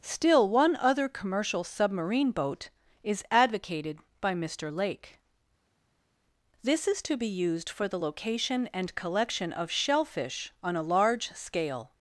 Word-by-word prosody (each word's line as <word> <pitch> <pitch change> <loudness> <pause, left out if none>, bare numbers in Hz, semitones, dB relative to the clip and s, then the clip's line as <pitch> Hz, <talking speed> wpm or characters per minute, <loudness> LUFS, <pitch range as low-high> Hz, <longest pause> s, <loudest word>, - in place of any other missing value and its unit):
Still 315 -10 +5
one 290 +10 +6
other 275 +2 +3
commercial 200 -5 -2
submarine 205 +8 +1
boat 140 -11 -4 0.3
is 210 -3 -2
advocated 185 -11 +2 0.2
by 195 -1 0
Mister 160 -3 -5
Lake. 195 +6 -5 1.4
This 315 - +1
is 400 -1 +1
to 310 - -1
be 235 -3 -3
used 175 -4 -2
for 205 -2 -3
the 185 -1 -5
location 225 - -2
and 185 -1 -5
collection 185 -1 -1
of 170 -1 -5
shellfish 295 - 0
on 175 -1 -1
a 160 -1 -3
large 215 +7 +3
scale. 145 - -5
200 Hz, 135 wpm, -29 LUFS, 170-250 Hz, 1.4 s, one